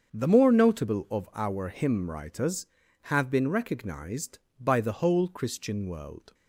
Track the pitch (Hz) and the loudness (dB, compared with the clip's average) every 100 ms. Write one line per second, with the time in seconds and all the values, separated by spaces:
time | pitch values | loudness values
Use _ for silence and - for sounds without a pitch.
0 | _ 110 135 226 262 226 226 214 110 104 | _ -4 6 8 8 8 6 4 -2 -2
1 | - 107 98 104 107 98 92 - 147 107 | -2 -6 -6 -6 -4 -4 -6 -4 -2 0
2 | 87 78 76 - 147 185 - _ _ _ | -2 -8 -10 -4 -4 -4 -12 _ _ _
3 | - 143 131 135 135 208 240 117 101 71 | -4 -2 0 0 0 -2 -4 -8 -8 -10
4 | 76 127 - - _ _ 123 123 113 107 | -10 -8 -10 -14 _ _ 0 2 0 0
5 | 175 180 180 - 120 - - 104 95 80 | 0 2 0 -4 -6 -6 -6 -6 -6 -8
6 | 71 78 _ _ | -12 -14 _ _